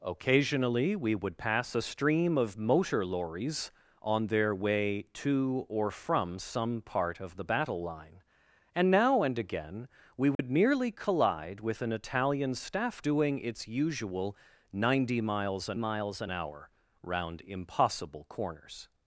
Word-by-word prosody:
Occasionally 130 - +3
we 110 - 0
would 100 -5 -4
pass 115 +3 0
a 115 - +2
stream 160 +7 +2
of 115 -6 +1
motor 125 - +3
lorries 90 - -4 0.3
on 110 +1 0
their 105 -1 +3
way 105 +1 +1
to 135 -2 0
or 105 -1 0
from 90 -1 -1
some 115 +2 -3
part 85 -4 -2
of 95 -2 -11
the 100 - -8
battle 140 - 0
line, 80 +1 -11 0.5
and 180 +2 +4
now 235 +6 +7
and 130 -9 +1
again 105 +1 -6 0.3
we 135 +2 +3
would 135 -2 +1
nearly 240 - +4
collide 100 - 0
with 110 +2 -4
an 115 - -2
Italian 130 +4 0
staff 210 - -4
doing 145 -1 +2
its 115 -2 -6
usual 110 - -2 0.3
ninety 125 +4 +2
miles 100 -4 -2
an - - -4
miles 105 -3 -3
an 110 -4 -5
hour 75 -5 -7 0.3
round 85 -2 -4
impossible 95 -3 -1
corners. - - -9
110 Hz, 140 wpm, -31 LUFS, 95-135 Hz, 0.5 s, now